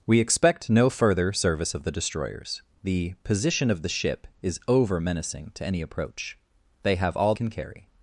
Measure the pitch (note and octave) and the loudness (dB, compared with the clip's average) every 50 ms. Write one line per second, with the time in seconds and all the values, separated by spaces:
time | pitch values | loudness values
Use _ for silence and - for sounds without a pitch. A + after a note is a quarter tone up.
0 | _ - A2+ A#2 A2+ - - - - E3+ E3+ - - - A2 A2+ B2 C3 - - | _ 4 4 4 4 2 2 4 4 4 4 2 0 4 4 6 6 4 4 4
1 | B2 G#2+ F#2+ E2+ F2 F#2 G2+ - - F#2 D#2+ D2+ D#2+ - - - - E2 D2 E2 | 4 4 4 4 2 0 0 0 0 0 0 0 -4 -4 -6 -4 -6 -4 -4 -4
2 | - - - D#2+ C#2 G#1 G1+ - - - - - _ _ _ _ - F#2+ F#2 F2+ | -6 -4 -4 -4 -6 -6 -8 -12 -10 -10 -10 -10 _ _ _ _ -4 -2 -2 -2
3 | F2 F2 F#2 _ _ - G#2+ F#2+ A2 E3 E3+ - C#3+ A#2+ G#2 E2 D#2 F2 - - | -2 -4 -8 _ _ -2 -2 0 0 0 0 0 0 0 0 0 -2 -6 -4 -2
4 | - E2 B1+ - - - _ _ - F#2+ E2 - _ - B2 C3 B2+ F#2+ F#2+ E2 | -2 -2 -4 -4 -10 -20 _ _ -6 -6 -6 -4 _ 2 2 4 4 2 0 -2
5 | E2 F2+ F2 D#2+ D#2 - - C#2+ - - _ - - G2 F#2 F2 D#2+ - - - | -2 -2 -2 -4 -6 -8 -10 -10 -12 -14 _ -8 -4 -4 -2 -4 -4 -6 -6 -6
6 | - - - - - - - _ _ _ _ _ _ _ _ _ - G2+ F#2+ F2 | -6 -6 -8 -12 -12 -12 -12 _ _ _ _ _ _ _ _ _ -2 0 0 2
7 | G2 F2 - - G2+ G#2 A2 - A#2 A2+ - - D2 - - - - _ _ _ | 0 -2 0 2 2 2 2 0 -2 -6 -4 -8 -10 -10 -12 -20 -20 _ _ _